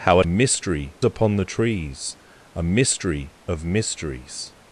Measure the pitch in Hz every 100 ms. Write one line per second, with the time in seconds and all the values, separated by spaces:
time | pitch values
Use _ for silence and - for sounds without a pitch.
0 | - 90 87 95 131 - 98 76 69 -
1 | 120 - 110 101 92 - 117 104 76 65
2 | - - - - - 80 85 101 - -
3 | 92 73 71 - - 82 82 101 107 -
4 | 80 64 60 - - - -